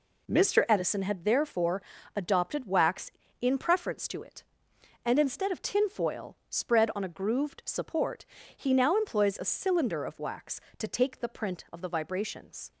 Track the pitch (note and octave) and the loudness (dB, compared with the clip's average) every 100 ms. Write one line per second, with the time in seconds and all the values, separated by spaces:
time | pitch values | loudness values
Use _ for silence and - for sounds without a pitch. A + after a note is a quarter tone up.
0 | _ _ - A#3 G4 - - G3+ F#3 G3+ | _ _ 0 2 4 4 4 2 2 -2
1 | F#3+ F#3+ F3 B3+ D4+ - E3+ F#3+ - - | -2 -2 2 0 0 -2 0 -2 -8 -20
2 | - - F3 F#3 F3 D4 B3 F#3 D#3+ - | -8 -8 2 2 2 -4 0 2 2 0
3 | - _ _ _ B3 C4 - F4+ - D#3 | -14 _ _ _ -2 0 2 0 0 -8
4 | - D#3+ - - _ _ _ _ _ _ | -8 -10 -10 -16 _ _ _ _ _ _
5 | - C4+ C#4+ - G4 F4+ - G4+ G#4 - | 0 2 2 0 -4 -4 -2 0 0 0
6 | E3 A#2+ A2+ - _ - - A#3 A3 - | -2 -2 -10 -16 _ -8 2 4 4 0
7 | F#3+ E3 G3 B3 D4 - - - E3 A3 | -6 -4 -2 0 -2 -6 -6 -6 -2 -2
8 | D3 - - - - - C4+ C4 B3+ G#4 | -2 -4 -16 -20 -20 -6 2 4 4 2
9 | G#4+ G#3 G3+ - - - F#4+ F4 B3+ D#3+ | 0 2 2 0 -6 -4 0 0 0 -2
10 | C#3 - D3 G2 - - - _ G3+ - | -6 -6 -8 -8 -12 -14 -14 _ -8 0
11 | C4 - A#3 - G3+ F3+ - F3 E3+ E3 | -2 0 -10 -4 -6 -6 -10 -10 -4 -4
12 | D#3+ F#3 G#3+ - - - - _ | -2 -4 -4 -8 -16 -18 -18 _